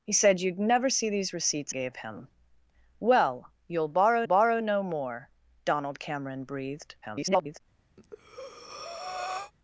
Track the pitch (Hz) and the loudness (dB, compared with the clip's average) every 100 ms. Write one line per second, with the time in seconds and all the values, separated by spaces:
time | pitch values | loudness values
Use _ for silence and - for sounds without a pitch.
0 | - 196 208 185 185 180 214 240 262 - | 0 4 4 4 0 0 2 4 4 0
1 | 220 202 190 175 - 151 143 131 127 - | 0 -2 -2 -2 -2 -2 -4 -6 -6 -8
2 | 110 107 131 _ _ - _ _ _ _ | -12 -12 -16 _ _ -20 _ _ _ _
3 | 208 247 151 123 - _ _ 165 156 165 | 4 4 4 -2 -14 _ _ -2 0 4
4 | 208 233 233 185 233 226 220 202 190 156 | 4 4 4 4 6 2 0 0 0 -4
5 | 131 120 131 _ _ _ - 147 143 139 | -4 -8 -12 _ _ _ 0 0 -2 -8
6 | - 143 135 131 131 139 135 147 - - | -8 -6 -6 -8 -8 -8 -8 -10 -14 -16
7 | - 107 156 190 147 - _ _ _ - | -10 -8 0 0 0 -14 _ _ _ -20
8 | _ - - - 523 - - - 679 679 | _ -20 -20 -18 -16 -16 -18 -14 -12 -12
9 | 370 370 740 370 - _ | -10 -8 -8 -8 -10 _